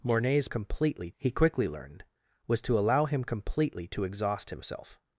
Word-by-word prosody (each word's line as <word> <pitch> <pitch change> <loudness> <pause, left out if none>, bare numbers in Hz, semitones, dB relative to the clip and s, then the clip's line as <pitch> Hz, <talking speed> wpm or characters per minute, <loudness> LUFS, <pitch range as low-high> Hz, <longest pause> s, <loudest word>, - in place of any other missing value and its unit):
Mornay's 125 +4 +3
completely, 120 - -2
he 130 -1 +1
quickly 160 0 +3
learned, 75 -1 -12 0.4
was 115 0 +1
to 115 -2 +2
allow 105 +8 +5
him 145 -3 0
completely 120 - -2
to 100 - -3
exhaust 100 +2 -2
himself. - - -9
115 Hz, 150 wpm, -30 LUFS, 100-140 Hz, 0.4 s, allow